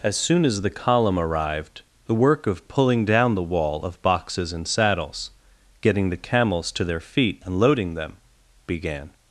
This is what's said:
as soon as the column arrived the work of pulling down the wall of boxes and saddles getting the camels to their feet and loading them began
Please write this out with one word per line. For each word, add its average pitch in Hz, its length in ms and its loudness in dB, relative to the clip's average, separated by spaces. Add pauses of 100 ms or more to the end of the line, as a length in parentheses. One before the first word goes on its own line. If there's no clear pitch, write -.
as 104 140 0
soon 170 280 2
as 104 160 0
the 95 100 -2
column 113 480 2
arrived 78 640 -4 (240)
the 113 80 0
work 139 320 2
of 98 200 -4
pulling 127 380 2
down 113 300 4
the 92 80 -2
wall 80 420 -2
of 90 160 -8
boxes 90 500 0
and 82 160 -8
saddles 98 640 -2 (500)
getting 98 300 2
the 87 80 -4
camels 104 540 0
to - 120 -6
their 85 160 -4
feet 120 460 -2
and 92 140 -2
loading 113 340 2
them 78 240 -10 (480)
began 78 460 -8 (200)